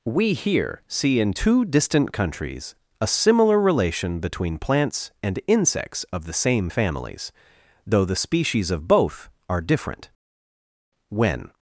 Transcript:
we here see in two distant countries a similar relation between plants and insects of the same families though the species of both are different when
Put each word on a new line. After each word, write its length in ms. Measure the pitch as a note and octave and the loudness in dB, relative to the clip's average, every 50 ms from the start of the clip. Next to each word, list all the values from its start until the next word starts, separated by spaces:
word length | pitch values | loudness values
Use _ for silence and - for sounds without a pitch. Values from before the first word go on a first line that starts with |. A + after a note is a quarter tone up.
| _ | _
we 280 | A2+ A#2 E3 A3 A3 F3+ | -2 0 2 2 2 0
here 480 | - - G3+ F#3+ A#2+ D2 - - - _ | 0 0 0 0 0 0 -2 -8 -12 _
see 320 | _ - - - C#3 C3 A#2 | _ -6 -2 0 2 2 4
in 140 | G#2+ G#2 | 2 2
two 340 | F#2 - - A3 A#3+ B3+ B3 | 0 2 2 2 4 2 2
distant 480 | F3+ C3 D3 - - - D3+ C3+ - | 2 2 0 2 4 2 2 2 0
countries 640 | - - G2 E2 - - D2+ C2 C2+ C2 - - - _ _ _ _ _ | -2 -2 -2 -2 -2 -6 -8 -8 -8 -10 -14 -16 -18 _ _ _ _ _
a 60 | A2 | -4
similar 520 | - - - - G#3+ A#3 A#3 A3 G#3+ G#3 G#3 | -4 -2 2 4 4 6 6 4 4 4 4
relation 640 | G3+ F#3+ E3+ B2+ F#2 E2+ E2+ - - F2 F2 E2+ | 2 2 2 2 0 0 0 -2 -4 -4 -4 -4
between 380 | D#2+ E2+ - - F#2 E2+ E2 - | -4 -6 -4 -4 -4 -4 -4 -4
plants 520 | - - C3+ C#3+ D3 - - - - - _ _ | -2 0 0 0 0 0 -4 -8 -10 -12 _ _
and 180 | - G2+ F#2 - - - | -4 -4 -4 -4 0 2
insects 560 | G#3+ A#3 F#3 - - - - - - - - _ | 2 4 4 0 0 -2 -8 -8 -10 -12 -8 _
of 140 | - F2 D#2 | -8 -8 -6
the 80 | E2+ E2 | -6 -6
same 340 | - - B2+ B2+ A2 F#2 | -2 0 2 2 2 0
families 680 | E2 - B2+ A2 F2+ D2 B1+ B1 A1 G1+ - - - _ _ _ _ _ _ _ _ _ _ _ | 0 0 0 0 0 0 -4 -6 -8 -12 -12 -14 -16 _ _ _ _ _ _ _ _ _ _ _
though 200 | G#2 G#2+ G2+ F#2+ | 2 2 2 4
the 100 | F2+ F#2+ | 2 0
species 560 | - - - - E3+ D#3+ - - A#2 F#2 E2 | -2 -2 0 0 0 0 0 0 0 0 0
of 160 | F#2 D#2 D#2+ | -2 -4 2
both 420 | - G3+ G3 A2+ D#2+ - - - - _ _ _ | 4 4 4 4 2 -2 -10 -20 -20 _ _ _
are 140 | - F#2 F2 | -4 -4 -4
different 480 | E2 F2 F#2+ - - - - - - - _ _ _ _ _ _ _ _ _ _ _ _ _ _ _ _ _ _ _ _ | 0 0 -2 -2 -2 -8 -10 -10 -18 -20 _ _ _ _ _ _ _ _ _ _ _ _ _ _ _ _ _ _ _ _
when 440 | G#2 G#2 A#2 G2 C#2 A#1 - - _ _ _ _ | 0 0 2 2 0 -2 -8 -14 _ _ _ _